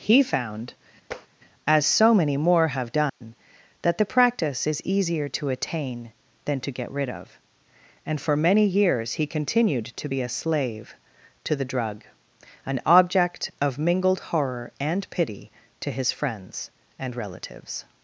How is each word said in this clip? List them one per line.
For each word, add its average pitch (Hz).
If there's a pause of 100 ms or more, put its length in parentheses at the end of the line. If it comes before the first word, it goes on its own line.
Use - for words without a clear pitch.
He 254
found, 117 (960)
as 151
so 226
many 151
more 165
have 123
done, 135 (460)
that 175
the 208
practice 233
is 151
easier 170
to 139
attain 127 (360)
than 143
to 139
get 127
rid 139
of, 92 (680)
and 156
for 151
many 190
years 175
he 151
continued 156 (100)
to -
be 135
a 123
slave 127 (500)
to 151
the 135
drug, 113 (580)
an 135
object 180
of 135
mingled 185 (120)
horror 127
and 170
pity 113 (300)
to 139
his 123
friends 104 (280)
and 127
relatives. - (200)